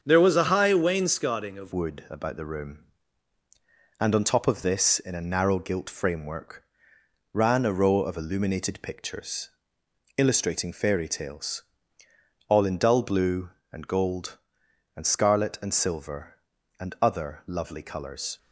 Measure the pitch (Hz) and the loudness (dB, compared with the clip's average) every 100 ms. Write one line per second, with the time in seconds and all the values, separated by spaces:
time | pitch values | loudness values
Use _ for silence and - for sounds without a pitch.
0 | 139 165 180 165 151 190 202 190 170 190 | 8 8 8 4 2 4 4 4 2 2
1 | 185 - 139 113 104 98 95 90 82 73 | 0 0 -2 -2 -6 -10 -6 -4 -4 -6
2 | - 76 80 69 78 78 73 76 _ _ | -14 -8 -8 -6 -8 -8 -8 -14 _ _
3 | _ _ _ _ _ _ _ _ _ _ | _ _ _ _ _ _ _ _ _ _
4 | 110 104 101 120 - 107 92 98 - - | 2 2 2 2 2 0 0 0 0 0
5 | 92 87 85 92 95 95 90 92 - - | -4 -6 -2 0 2 0 -2 -6 -6 -4
6 | 95 82 76 80 - - _ _ _ _ | -2 -2 -8 -10 -12 -20 _ _ _ _
7 | _ _ _ 101 113 127 120 92 98 98 | _ _ _ 0 2 4 2 2 4 4
8 | 92 87 80 98 98 95 - 87 - - | 0 -6 -4 -2 0 -2 -4 -8 -12 -12
9 | - - - - - _ _ _ _ _ | -10 -12 -10 -12 -12 _ _ _ _ _
10 | _ - 135 120 90 82 87 - 107 98 | _ 2 4 4 0 -4 -6 -2 0 0
11 | 80 - 73 73 - - _ _ _ _ | -2 -6 -8 -8 -10 -12 _ _ _ _
12 | - _ _ _ _ 104 98 90 113 123 | -20 _ _ _ _ 4 4 4 4 4
13 | 98 98 92 90 90 _ _ - 80 95 | 2 0 2 0 -6 _ _ -16 -4 -2
14 | 92 92 87 - _ _ _ _ _ - | 0 -4 -10 -18 _ _ _ _ _ -8
15 | 78 - 104 104 104 - 101 - 92 80 | -4 2 4 4 0 -4 -6 -2 -2 -4
16 | 73 73 78 _ _ _ _ _ 92 - | -8 -12 -12 _ _ _ _ _ -12 2
17 | 117 92 73 - - 87 80 76 - 85 | 2 2 -8 -10 -8 -6 -6 -10 -10 -10
18 | 69 69 - - _ | -10 -10 -12 -12 _